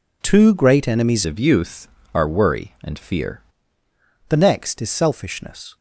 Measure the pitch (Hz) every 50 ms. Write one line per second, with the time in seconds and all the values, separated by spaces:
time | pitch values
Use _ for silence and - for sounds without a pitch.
0 | _ _ _ _ - - - 208 214 220 208 180 139 127 135 143 - 127 113 117
1 | 117 120 120 110 92 82 73 98 120 165 139 87 85 - - - - _ _ _
2 | _ _ - 85 78 78 80 95 107 85 69 57 - - _ _ - 73 76 -
3 | - - 95 80 62 50 - - _ _ _ _ _ _ _ _ _ _ _ _
4 | _ _ _ _ _ _ 160 151 185 202 123 - - - - - 117 - - -
5 | 165 160 - - - 92 - - - - - - - - - _